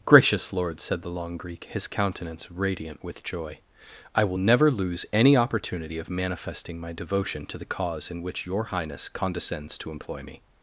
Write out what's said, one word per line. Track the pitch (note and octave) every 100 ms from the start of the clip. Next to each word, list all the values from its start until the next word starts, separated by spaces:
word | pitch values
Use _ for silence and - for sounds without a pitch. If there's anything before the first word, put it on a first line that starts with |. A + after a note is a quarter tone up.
"Gracious | - C#3+ - G2 -
lord," | F#2 F2 D#2+
said | - F2+
the | F2
long | F2 E2+ F2
Greek, | F2 E2+
his | - G#2+ -
countenance | - G2+ F2+ E2 D#2+ -
radiant | F2 F#2+ F#2+ D#2+ D#2
with | F2 -
joy. | - F2 D#2 C#2 _ _ - - -
"I | -
will | G#2 F#2
never | G2+ B2 D3+
lose | A#2 F#2 E2+ -
any | G#2+ B2+ C#3
opportunity | A#2+ A2 - F2 D#2+ D#2+
of | E2
manifesting | F2+ F#2 F2 - E2 - E2
my | E2+
devotion | E2+ F2+ G2 F#2+ - -
to | E2
the |
cause | - - F2+ D#2+ -
in | E2+
which | F2 - F2+
your | F#2+
highness | A2 F#2 D#2+ D2 -
condescends | - F#2+ F2 - D#2 D2+ -
to | -
employ | D2+ - D2
me." | C#2 - _ _